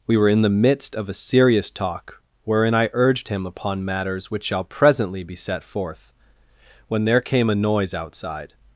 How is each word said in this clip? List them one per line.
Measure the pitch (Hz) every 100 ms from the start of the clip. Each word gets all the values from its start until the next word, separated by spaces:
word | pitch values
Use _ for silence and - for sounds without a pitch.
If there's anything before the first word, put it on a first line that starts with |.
| -
We | 113
were | 104
in | 107
the | 107
midst | 101 123 139 -
of | 110 101
a |
serious | 95 - 127 127 110 -
talk, | - 95 85 - - _ _
wherein | - 110 113
I | 113 113
urged | 120 127 127 -
him | 101
upon | 90 - 104 98
matters | 95 95 95 95 -
which | 107
shall | - 95
presently | 92 - 147 135 101 95
be | 85
set | 90 - 92
forth, | - 104 90 - _ _ _ _ _ _ - - _
when | 110
there | 107 123
came | - 131 113
a |
noise | 101 107 104 95
outside. | 85 82 - 90 78 73 _ _